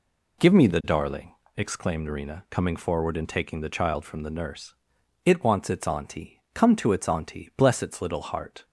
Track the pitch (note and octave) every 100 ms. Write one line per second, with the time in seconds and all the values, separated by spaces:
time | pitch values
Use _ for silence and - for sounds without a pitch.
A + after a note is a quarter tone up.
0 | _ _ _ _ E3+ G3 A#2 E2+ - D#2+
1 | C#2+ C#2+ - _ _ - G#2 - F#2+ D#2+
2 | D#2 D2 C#2+ E2+ _ - F2+ E2 - E2+
3 | D#2+ D#2+ D#2+ F2+ D#2+ D#2+ D2+ - F2 D2
4 | - D#2 D2+ D#2+ D#2 C#2 - _ _ _
5 | _ _ - F3+ A#2 G2 - F2+ - D2+
6 | C#2 D#2+ E2+ _ _ - A#3 A3 A#2 F#2
7 | - E2 - F2 - - C3+ - F2+ -
8 | F2+ F2 - D#2+ D#2 - _